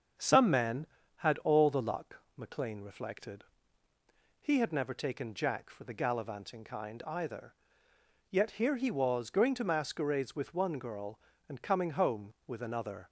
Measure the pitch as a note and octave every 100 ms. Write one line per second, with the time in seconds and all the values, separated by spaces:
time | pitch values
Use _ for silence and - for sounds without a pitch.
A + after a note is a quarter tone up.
0 | _ _ - - A#3 C3 A#2 B2 D#3 _
1 | _ _ D#3+ D3 - D3+ D3+ C3+ A2 -
2 | - - _ - A#2+ - A#2+ G#2 G2+ -
3 | A2 G#2+ - G2+ - _ _ _ _ _
4 | _ _ _ _ - C#4+ A3+ D3+ B2 B2
5 | C#3 A#2+ A#2+ G#2 C#3+ A2 - - A#2+ G#2+
6 | C3 A#2+ G#2+ G2+ G2+ A2+ G#2+ A2+ G#2+ A2+
7 | - E3+ E3 G2+ A2+ _ _ _ _ _
8 | _ _ _ F#3 G#3+ - A#3+ C4 B3+ C#3+
9 | C3 B2 A2+ F#3 B3+ B3+ G3+ D#3+ C#3 -
10 | D3 C#3+ C3 D3+ C3+ E3+ F#3 D3 A#2+ G#2
11 | G#2 A2+ _ _ - C#3 - F#3+ F3 C#3+
12 | E3 A2 G#2 - - A#2 A2+ A#2 G#2+ G2
13 | G2+